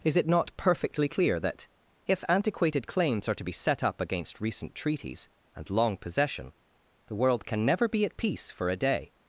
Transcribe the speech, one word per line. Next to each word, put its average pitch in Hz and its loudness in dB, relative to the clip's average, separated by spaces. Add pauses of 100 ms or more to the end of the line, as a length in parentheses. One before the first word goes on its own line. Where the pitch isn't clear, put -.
Is 156 2
it 165 2
not 170 2
perfectly - 2
clear 135 2
that, - -4 (400)
if 190 0
antiquated 170 0
claims 156 0
are 110 0
to - -6
be 90 -4
set - 0
up 104 0
against 87 -4
recent 107 -4
treaties - -6 (260)
and 82 -12
long 107 2
possession, - -4 (540)
the 107 -6
world 123 2
can 110 0
never 180 2
be 208 2
at - -8
peace - -2
for 90 -2
a 92 0
day? 110 0 (160)